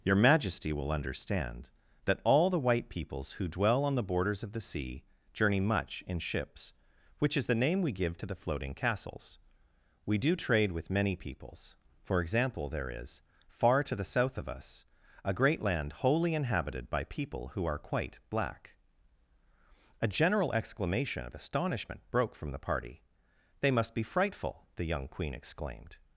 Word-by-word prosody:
"Your 95 +1 +5
Majesty 105 - +6
will 75 0 -3
understand 65 -4 -3 0.4
that - - +2
all 160 +6 +7
the 180 -2 +2
white 120 -3 +2
peoples 70 0 -6
who 95 - -3
dwell 105 - +3
on 140 -1 +2
the 125 - +1
borders 95 +2 0
of 110 -2 -8
the 115 - -4
sea 70 - -4 0.3
journey 100 -2 +3
much 105 +3 0
in 90 -2 -3
ships, - - -3 0.5
which 150 +1 +3
is 140 - +1
the 125 - +3
name 150 +12 +3
we 165 -6 +1
give 90 -4 -2
to - - -7
the - - -5
floating 70 0 -5
castles. - - -2 0.7
We 105 +1 +2
do 160 - +3
trade 110 - +4
with 85 +2 -6
many 100 -1 +2
peoples. - - -11 0.3
For 90 -2 +2
example 115 - 0
there 70 -5 -4
is, - - -8 0.3
far 125 +4 +5
to - - -3
the 100 - -3
south 125 +8 +2
of - - -6
us, - - -6 0.4
a 95 - +1
great 135 - +4
land 80 -8 0
wholly 160 - +3
inhabited 115 - -1
by - - 0
people 60 +2 -7
who 90 +2 -3
are 75 -3 -1
quite - - -4
black." - - -4 1.2
A 115 - +2
general 165 - +4
exclamation 110 - -1
of - - -13
astonishment - - -3
broke - - +2
from 75 - -7
the 70 - -8
party. - - -4 0.6
"They 140 -1 +5
must 115 -2 +2
be 115 - 0
frightful!" 185 - -1
the 85 - -3
young 75 -5 -3
queen 80 -4 -5
exclaimed. - - -6
100 Hz, 170 wpm, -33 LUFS, 80-130 Hz, 1.2 s, all